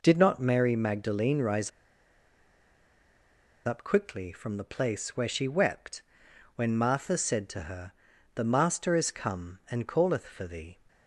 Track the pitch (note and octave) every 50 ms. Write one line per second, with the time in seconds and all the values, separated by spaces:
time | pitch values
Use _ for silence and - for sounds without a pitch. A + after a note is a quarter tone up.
0 | - E3 E3 E3+ F#3 G3 - - B2+ B2+ B2 B2 B2 B2 A#2+ A2+ A2 G#2+ G#2 G#2
1 | G2+ A2+ G#2 G2+ A2 C3 D3 D3 B2+ G#2+ G#2 G#2+ G#2 - _ _ _ _ _ _
2 | _ _ _ _ _ _ _ _ _ _ _ _ _ _ _ _ _ _ _ _
3 | _ _ _ _ _ _ _ _ _ _ _ _ _ A#2+ A#2 - - - - G3+
4 | G3+ - - G2+ F#2 F2 F2+ - - A2 G#2 G2+ G2 _ - - C3+ A#2+ G#2+ -
5 | - - - - A#2+ A#2 - - C#3 C3 C#3+ F3+ F#3+ G#2+ - - _ - - -
6 | _ _ _ _ - - - - - - _ - A#2 A#2 A2+ A2+ A#2 B2 C3 C#3
7 | - - F#3 E3 - - B2+ A2 G2 - - G2 E2 D#2 F#2 F2+ F2+ F#2 _ _
8 | _ _ _ _ _ _ _ - A2+ A2+ A#2+ C3+ D#3+ F3 - - - F#3 E3+ E3
9 | D#3 - - - - A2+ F#2+ F2+ F2 F2 F2+ - _ - B2 A#2+ A2+ - - D#3+
10 | F3 F#3 E3+ A#2+ - - - - G2 F2 E2+ E2 D#2+ E2 F2+ - _ _ _ _
11 | _